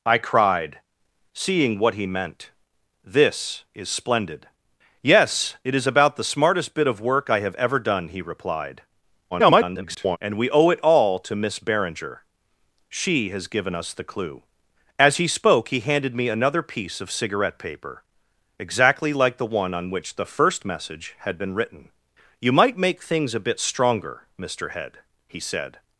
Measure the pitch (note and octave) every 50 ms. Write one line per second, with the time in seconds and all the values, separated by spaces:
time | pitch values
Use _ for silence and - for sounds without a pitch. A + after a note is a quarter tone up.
0 | _ A#2 A#2 A#2 - - - A#2 G#2+ G2 F#2 E2+ E2 D2+ - - _ _ _ _
1 | _ _ _ _ _ _ _ - - - F#3+ F3 C#3+ A#2+ G#2+ G2 G#2+ A#2 G#2 G#2+
2 | G2+ F#2 F#2 F#2 F#2 E2 - _ - - _ _ _ _ _ _ _ _ _ _
3 | _ G2 F#2+ C#3 D3 A2 - - - - - - _ _ _ - F#2 - - -
4 | _ B2 A#2+ A2+ G2+ E2 D2+ D2 - _ _ _ _ _ _ _ _ _ _ _
5 | - B2+ F3 G#3+ D#3 - - - - - - - _ C3 C3 C3+ A#2+ C3+ B2 C#3+
6 | C#3+ D3 - - - - - D3 D3 E3+ F#3+ F3+ D#3 - _ D3+ D3+ C3+ A2+ G2
7 | G#2+ B2 C3 C#3 - - A2+ G#2 G#2 G2 F2+ - B2 A#2+ C3+ C3 G#2+ A2+ G2+ F#2
8 | E2+ D#2 F#2+ F#2+ E2 E2+ D#2 _ - F#2 E2 D#2+ D2 C#2 - - _ _ _ _
9 | _ _ _ _ _ _ F2+ F2 G#3+ F3 E3+ G3+ - F2 F#2 F#2 F#2+ - - -
10 | - F#2+ F2 - - G#2 G#2 G#2 A#2+ B2 C#3+ D3+ D#3 E3+ F3 - - D#3 E3 D3
11 | A2+ G2+ F#2 F#2 - - A2 G#2 G#2 G#2+ - - - - G#2+ G#2+ G2 F2 D#2+ -
12 | E2+ C#2 B1 - _ _ _ _ _ _ _ _ _ _ _ _ _ _ - -
13 | - F#3+ E3+ C3+ G#2+ F#2 G2 G2 F2+ - - G#2+ F2+ A2+ F2+ E2+ E2 - - -
14 | F2+ - - G#2 F#2 D#2 C#2 B1 _ _ _ _ _ _ _ _ _ _ _ -
15 | C#3 C#3+ C#3+ - F3 D#3 - - - A3+ F3+ A#2+ A2+ - C#3 B2+ G2+ C#3+ D3 C#3+
16 | C3+ C3 A#2 A#2+ B2 B2 G#2+ A2 B2 C#3 C#3+ E3+ - - - C3 A#2 A2 - -
17 | G2 - - - A#2+ G#2 G2+ G2+ G2+ F2 - _ - E2+ D2+ - - C#2 B1+ -
18 | _ _ _ _ _ _ _ _ _ _ _ _ - E2+ - B2 B2+ C3 C#3 -
19 | D#3 D3+ D3 C#3 C3 B2+ A#2+ - B2 G#2+ A2+ G#2 F#2 F#2 F2+ F2 F2 F#2 F#2 F2+
20 | - - - - F#2+ - - - D3+ F#3 F3+ - - G2 F2 D#2+ - - D#2+ D#2
21 | E2 - - _ - G2+ F2+ D#2+ G2 F#2+ F#2 G#2 A#2 - - D2+ C2+ _ _ _
22 | _ _ _ _ _ _ _ _ A#2+ B2 B2+ D#3+ G#3+ C4+ A#3+ F#3 F#3 F#3 E3+ _
23 | - - E3+ D#3+ D3+ B2 A2+ A2+ F2+ A#2+ G#2+ - - - - - B2+ B2 A#2+ G2+
24 | E2 D2 A#1+ - _ _ _ - F2+ - - - - D2+ - F2 D2+ B1+ - -
25 | _ _ _ _ _ _ - E2+ - - - E2 C#2+ C2+ - - _ _ _